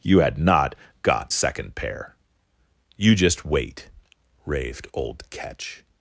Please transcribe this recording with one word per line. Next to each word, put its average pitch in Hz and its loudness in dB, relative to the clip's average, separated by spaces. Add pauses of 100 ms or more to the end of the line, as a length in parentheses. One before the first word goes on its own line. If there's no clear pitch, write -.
You 95 6
had 67 2
not 76 2 (280)
got - 0
second - -4
pair!" - -10 (800)
"You 107 6
just 90 2
wait!" 73 -4 (560)
raved 65 -6
old 62 -8
Ketch. - -14 (180)